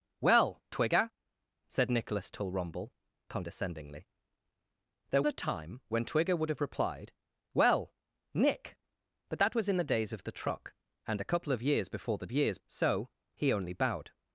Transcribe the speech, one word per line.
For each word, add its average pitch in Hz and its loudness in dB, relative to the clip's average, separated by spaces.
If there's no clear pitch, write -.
'Well, 170 4
Twigger!' 175 2
said 123 0
Nicholas 113 0
Tulrumble, 92 -4
condescendingly. 82 -6
There 139 4
a 147 2
time 92 -6
when 113 0
Twigger 170 0
would 160 0
have 143 -4
replied, 87 -2
'Well, 160 2
Nick!' - 0
but 151 -6
that 208 2
was 214 0
in 190 2
the 175 0
days 113 0
of 110 -8
the 113 -6
truck, - -6
and 107 -2
a 113 -4
couple 165 -2
of 113 -2
years 123 2
before 107 -2
the 92 -6
years; 123 2
so, 120 0
he 139 0
only 92 0
bowed. 101 -4